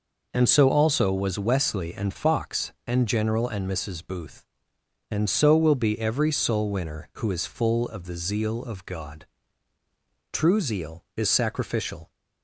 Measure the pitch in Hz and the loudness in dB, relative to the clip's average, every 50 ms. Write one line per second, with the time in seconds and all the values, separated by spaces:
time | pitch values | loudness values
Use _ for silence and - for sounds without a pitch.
0 | _ _ _ _ _ _ - 123 123 - - - 139 135 151 147 151 160 - - | _ _ _ _ _ _ 2 2 4 4 6 6 6 6 6 4 4 4 2 2
1 | 110 95 98 95 98 98 90 104 98 110 127 139 - - - 98 85 85 90 107 | 2 2 2 0 0 -2 -2 0 0 0 2 2 0 -2 -2 -2 -4 -4 -4 -4
2 | 104 98 - - - 156 160 107 - _ - - - - - _ _ - 120 127 | -4 -4 -4 0 0 0 0 0 -2 _ -8 -8 -8 -8 -12 _ _ -2 0 0
3 | 123 104 - 113 107 110 110 113 117 123 113 101 95 92 95 - - 101 90 80 | 2 2 2 0 2 2 2 0 0 0 -2 -2 -2 -2 -2 -2 -4 -6 -8 -10
4 | - - 95 90 80 76 - - _ _ _ _ _ _ _ _ _ _ _ _ | -6 -6 -6 -6 -6 -10 -14 -20 _ _ _ _ _ _ _ _ _ _ _ _
5 | _ _ 107 104 107 101 - - 151 147 156 160 160 156 151 127 117 107 107 101 | _ _ -2 0 0 0 2 4 6 6 6 6 4 4 2 4 2 0 0 0
6 | 113 110 117 135 151 156 147 - - - 113 107 107 104 101 95 87 80 78 76 | -2 -2 0 0 0 0 0 -2 -2 0 0 0 0 0 -2 -2 -2 -4 -6 -8
7 | - - _ - - 107 92 82 - - - - 117 113 117 117 120 - - 98 | -10 -12 _ -4 -2 -2 -2 -2 -4 -8 -4 -2 0 0 2 0 -2 -4 -6 -10
8 | 87 90 87 85 82 92 101 107 110 107 113 117 127 123 107 92 - - 90 82 | -8 -8 -8 -6 -4 -4 -2 -2 -2 -2 -4 -4 -6 -8 -8 -10 -8 -8 -8 -8
9 | 78 73 76 76 - _ _ _ _ _ _ _ _ _ _ _ _ _ _ _ | -8 -10 -12 -14 -18 _ _ _ _ _ _ _ _ _ _ _ _ _ _ _
10 | _ _ _ _ _ _ - - 147 165 202 220 170 120 110 95 78 78 82 87 | _ _ _ _ _ _ -4 2 4 4 4 4 2 0 -2 -2 -4 -6 -8 -12
11 | _ _ _ - 110 - - - 120 113 - - 113 - - 113 - - - 80 | _ _ _ -2 0 0 2 2 0 0 0 -2 -4 -2 -2 -4 -4 -4 -10 -10
12 | 82 _ _ _ _ _ _ _ | -14 _ _ _ _ _ _ _